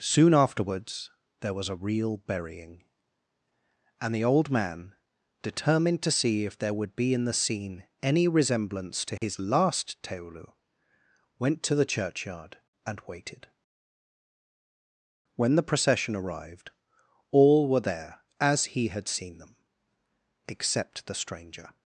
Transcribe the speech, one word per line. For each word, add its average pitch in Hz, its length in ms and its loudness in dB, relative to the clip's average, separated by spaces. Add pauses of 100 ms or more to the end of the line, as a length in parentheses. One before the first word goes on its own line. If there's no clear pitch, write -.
Soon 165 320 4
afterwards 107 760 0 (300)
there 104 120 -4
was 95 160 -6
a 98 60 -6
real 107 420 -2
burying, 85 680 -8 (1160)
and 113 140 -2
the 110 100 0
old 143 260 4
man, 92 440 -2 (480)
determined 160 580 2
to - 100 -2
see 107 360 0
if 98 120 -10
there 107 140 -2
would 104 240 -4
be 127 160 0
in 120 140 0
the 120 80 -2
scene 98 500 -4 (180)
any 156 240 4
resemblance 107 760 0
to - 100 -6
his 104 240 -6
last 139 640 0
Teulu, 85 500 -12 (840)
went 147 260 -2
to - 100 0
the 143 100 4
churchyard 90 760 -6 (280)
and 104 220 -8
waited. - 400 -14 (1900)
When 123 220 4
the 165 120 2
procession 127 460 2
arrived, 85 560 -8 (640)
all 143 340 8
were 131 140 4
there 82 420 -6 (160)
as 143 380 0
he 120 100 0
had 98 220 -6
seen 87 300 -10
them, - 180 -20 (920)
except - 600 -4
the 98 80 -8
stranger. 85 580 -12 (200)